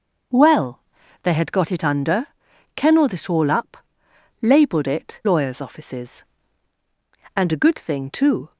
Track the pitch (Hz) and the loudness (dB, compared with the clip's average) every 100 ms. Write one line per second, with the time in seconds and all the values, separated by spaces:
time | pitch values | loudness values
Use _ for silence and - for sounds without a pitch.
0 | _ _ _ 240 311 277 131 - _ _ | _ _ _ 4 4 4 -2 -10 _ _
1 | _ _ 180 156 165 196 160 175 156 143 | _ _ -2 0 0 -2 -2 -2 -2 -2
2 | 139 196 285 _ _ _ _ - 302 320 | 0 -2 -4 _ _ _ _ -2 2 4
3 | 277 180 - 165 147 185 - - _ _ | 2 -2 -4 0 2 0 -4 -20 _ _
4 | _ _ _ _ 226 285 294 160 143 147 | _ _ _ _ 2 4 4 0 -2 -6
5 | - - 214 170 135 123 135 - - 127 | -8 -6 0 0 0 -6 -12 -12 -10 -10
6 | 123 - _ _ _ _ _ _ _ _ | -10 -14 _ _ _ _ _ _ _ _
7 | _ _ - - 180 156 311 - - 143 | _ _ -8 -4 -2 2 0 0 -6 -6
8 | 135 - 285 233 151 | -6 -2 0 0 -4